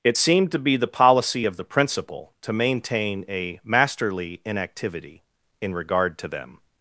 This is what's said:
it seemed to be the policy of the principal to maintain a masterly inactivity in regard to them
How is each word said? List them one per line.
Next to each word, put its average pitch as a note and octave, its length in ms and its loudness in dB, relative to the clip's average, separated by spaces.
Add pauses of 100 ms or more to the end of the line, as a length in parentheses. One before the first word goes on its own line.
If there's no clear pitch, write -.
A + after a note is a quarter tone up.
it A#2+ 140 4
seemed F3+ 360 2
to D#3+ 80 -2
be C3+ 180 0
the A#2 100 0
policy B2+ 580 4
of F#2 120 -2
the F#2 60 -10
principal - 720 -2 (100)
to A2+ 100 -4
maintain A2 760 -2
a F2+ 360 -6
masterly G#2 800 0
inactivity F2 800 -8 (360)
in G2 140 -6
regard F2 460 -2
to - 80 -10
them D2 320 -10 (220)